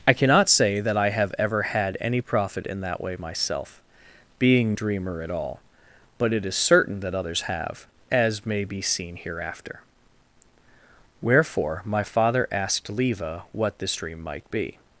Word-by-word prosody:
I 135 - +10
cannot 140 +10 +6
say 100 0 +6
that 105 0 -1
I 100 0 +4
have 100 -2 0
ever 110 0 +1
had 105 -2 -1
any 125 +1 0
profit 100 -5 -2
in 95 0 -7
that 95 -2 -5
way 90 - -6
myself, 80 -2 -4 0.6
being 125 -4 +5
dreamer 100 -5 -4
at 80 +2 -8
all; 85 - -6 0.6
but 115 -2 +1
it 110 -3 -1
is 95 - -3
certain 170 - +5
that 95 -1 -5
others 85 -3 -2
have, - - -6 0.3
as 115 -4 +2
may 105 -2 -2
be 95 0 -8
seen 90 -2 -1
hereafter. - - -9 1.4
Wherefore 80 +1 +2
my 105 -1 -1
father 115 +4 +2
asked 95 -1 -1
Leva 120 +1 -3
what - - -3
this - - -1
dream 80 0 -7
might 80 - -9
be. - - -4
105 Hz, 160 wpm, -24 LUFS, 95-115 Hz, 1.4 s, I